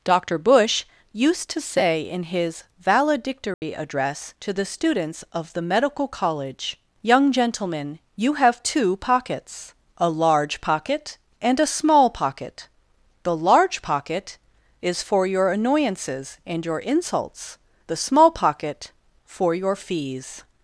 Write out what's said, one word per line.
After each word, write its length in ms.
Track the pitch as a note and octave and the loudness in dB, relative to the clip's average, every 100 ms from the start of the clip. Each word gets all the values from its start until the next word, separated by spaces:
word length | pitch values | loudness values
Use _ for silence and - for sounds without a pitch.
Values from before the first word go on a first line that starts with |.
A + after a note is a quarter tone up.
Doctor 360 | - F3+ - E3 | 2 0 0 -2
Bush 460 | F3 C4+ A3 - - _ _ | 4 4 4 -2 -6 _ _
used 360 | G#3 C#4 F4 - | -2 0 0 -6
to 100 | D#4+ | -8
say 400 | - - F#3 D#3+ | -2 0 2 0
in 220 | G#2+ F3+ | -4 -8
his 400 | E3 F3+ E3+ E3 - _ | -4 -2 -4 -6 -20 _
valedictory 920 | F#3 A3 D4 D4 C4 C4 G#3+ F#3 D#3 | 0 2 2 0 -4 -8 -8 -8 -8
address 600 | - D#3 C#3+ C#3 C#3+ - _ | -8 -6 -2 -2 -4 -16 _
to 120 | - | -8
the 140 | F#3+ | -4
students 580 | F#3+ - D#4+ B3 D#3 - - | -6 -2 -2 0 -4 -8 -8
of 220 | E3+ D#3+ | -8 -6
the 80 | F3 | -6
medical 460 | E3+ G3+ C#4 - C#4 | 0 0 0 -2 -6
college, 720 | - F3+ D3+ C3+ - - - _ _ | -2 -2 -2 -6 -8 -12 -12 _ _
"Young 280 | G#3+ B3+ C#4 | 2 4 4
gentlemen, 680 | B3+ A#3+ - F#3+ D#3 C#3+ D#3 _ | 2 0 -2 -4 -4 -6 -12 _
you 180 | - A#3+ | -2 -2
have 300 | D4 C4 A#3+ | 4 4 4
two 340 | - D#4 G3 F#3+ | -4 0 0 0
pockets: 800 | - B3 B3 D3 - - - _ _ _ | 0 0 0 -10 -10 -20 -20 _ _ _
a 100 | E3+ | -2
large 540 | D#3+ E3 D3+ D3 - | 2 4 4 0 -4
pocket 560 | - D#3 - D4+ - - _ _ | -2 -2 0 -4 -6 -20 _ _
and 180 | A#3 C4 | 0 2
a 160 | D4+ - | 0 0
small 340 | D4+ D4+ B3 | 4 6 6
pocket. 600 | - C#3 - - - - _ _ _ _ _ | 2 -4 -4 -14 -14 -20 _ _ _ _ _
The 120 | F3 E3 | -4 0
large 460 | E3+ C4 F#4 - | 6 6 6 -2
pocket 560 | - D3 - E3+ - - _ _ _ _ | -2 -4 -2 -6 -6 -20 _ _ _ _
is 200 | F3+ F3 | -4 -4
for 240 | - G3+ F#3 | 0 0 2
your 240 | F#3+ F#3+ | 2 0
annoyances 880 | G3+ A#3 D4+ C4+ F#3+ - C3+ C3+ - - | 2 2 2 0 -2 -6 -8 -10 -16 -8
and 180 | E3 | -6
your 160 | E3 D#3 | -4 -4
insults, 800 | G3+ D4+ - D#3+ - - - - _ _ - | 0 -2 0 -4 -4 -12 -18 -20 _ _ -8
the 100 | D#3+ | -6
small 340 | - C4+ E4 | 0 6 6
pocket 600 | D#4+ E3 D3 D3+ - - _ _ _ _ | 6 0 0 -8 -8 -16 _ _ _ _
for 280 | - F3+ | -2 -2
your 220 | E3+ F#3+ G3 | 0 -2 -4
fees." 680 | - E3+ C#3 C3 C3 - - _ | -4 -6 -4 -8 -12 -20 -20 _